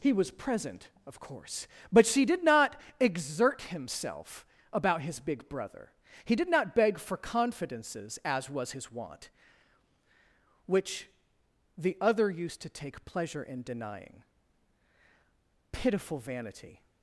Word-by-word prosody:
He 275 - +5
was 190 -7 +2
present 240 -6 -5 0.2
of - - -17
course - - -9 0.2
but 230 -1 +11
she 265 +4 +5
did 345 +4 +2
not 300 -3 +7 0.2
exert 190 - +3
himself 145 -9 -7 0.3
about 175 -4 +2
his 165 +4 -7
big - - -6
brother; - - -10 0.3
he 235 - +3
did 345 +7 0
not 320 -7 +3
beg 215 -3 +5
for 195 -3 -6
confidences 130 - -4
as 130 0 -1
was 130 -3 -5
his 125 -4 -9
wont, 115 -1 -12 1.4
which 190 +1 -1 0.7
the 185 +1 -1
other 220 -1 +4
used 170 -1 -7
to 165 - -10
take 140 -3 -13
pleasure 165 -5 -5
in 130 -2 -10
denying. 115 -5 -11 1.5
Pitiful 200 - -1
vanity! 125 -2 -11
180 Hz, 125 wpm, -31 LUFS, -, 1.5 s, but